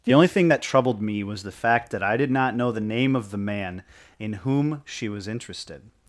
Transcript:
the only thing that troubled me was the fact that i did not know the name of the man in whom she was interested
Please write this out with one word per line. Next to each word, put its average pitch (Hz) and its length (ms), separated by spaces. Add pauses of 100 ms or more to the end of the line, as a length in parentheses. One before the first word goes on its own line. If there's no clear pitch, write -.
the 175 80
only 160 140
thing 175 220
that 147 140
troubled 123 400
me 104 220
was 98 200
the 98 80
fact 117 400
that 98 120
i 104 120
did 131 160
not 131 240
know 123 160
the 110 80
name 120 360
of 104 160
the 104 60
man 101 460 (340)
in 110 160
whom 143 520
she - 240
was 104 180
interested 95 540 (260)